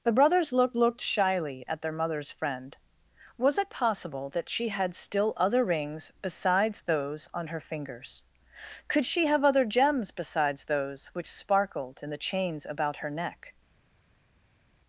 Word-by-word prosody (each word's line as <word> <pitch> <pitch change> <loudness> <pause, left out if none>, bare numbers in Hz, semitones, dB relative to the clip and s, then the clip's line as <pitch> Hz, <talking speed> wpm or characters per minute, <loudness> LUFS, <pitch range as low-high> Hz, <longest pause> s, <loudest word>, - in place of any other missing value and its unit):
The 235 - +3
brothers 300 +6 +5
looked 250 -1 +2
looked 235 0 +2
shyly 175 - 0
at 160 -1 -5
their 160 0 -3
mother's 160 -2 -3
friend. 135 -3 -6 0.6
Was 275 +8 +3
it 400 0 0
possible 175 - -2
that 170 +3 -4
she 235 0 +2
had 190 -3 -2
still 205 +3 +1
other 205 +8 +3
rings 155 -5 -2
besides 190 +3 +2
those 150 -1 -2
on 165 -2 -5
her 165 0 -6
fingers? 140 -6 -7 0.6
Could 295 -3 +2
she 335 +3 +5
have 295 -1 +3
other 275 -2 +6
gems 250 0 +3
besides 145 -3 0
those 140 -2 -2
which 175 -2 -1
sparkled 195 -11 0
in 145 - -8
the 150 - -6
chains 175 -2 -2
about 150 -1 -3
her 150 - -6
neck? 170 +4 -8
175 Hz, 155 wpm, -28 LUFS, 150-235 Hz, 0.6 s, other